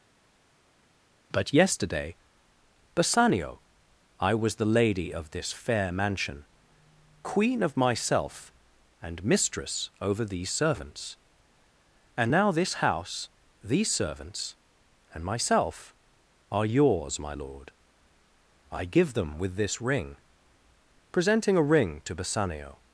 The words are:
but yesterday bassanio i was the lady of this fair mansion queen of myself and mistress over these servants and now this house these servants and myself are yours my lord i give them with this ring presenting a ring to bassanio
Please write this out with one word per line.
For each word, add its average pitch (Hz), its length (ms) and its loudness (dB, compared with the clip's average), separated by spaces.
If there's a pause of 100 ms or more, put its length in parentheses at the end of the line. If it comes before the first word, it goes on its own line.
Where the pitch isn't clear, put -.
(1300)
but - 220 0
yesterday 85 600 2 (800)
bassanio 143 640 2 (580)
i 98 160 4
was 110 200 0
the 110 100 -2
lady 104 480 2
of 80 180 -10
this - 220 -8
fair 101 380 0
mansion 92 540 -4 (800)
queen 226 400 0
of 160 140 -2
myself 123 760 0 (480)
and 85 220 -10
mistress - 680 -2 (100)
over 101 260 -2
these 92 240 -6
servants - 680 -4 (1000)
and 117 160 2
now 196 200 4
this - 240 0
house - 540 -2 (340)
these 165 280 0
servants 76 640 -6 (580)
and 82 100 -10
myself 113 720 -2 (580)
are 107 140 2
yours 107 540 2
my 73 140 -8
lord 67 380 -12 (1000)
i 92 140 -4
give 143 280 4
them 78 240 -2
with 92 180 -4
this 101 240 -2
ring 107 360 -2 (960)
presenting 208 440 4
a 165 80 6
ring 120 420 4
to - 100 -6
bassanio 80 640 -4 (140)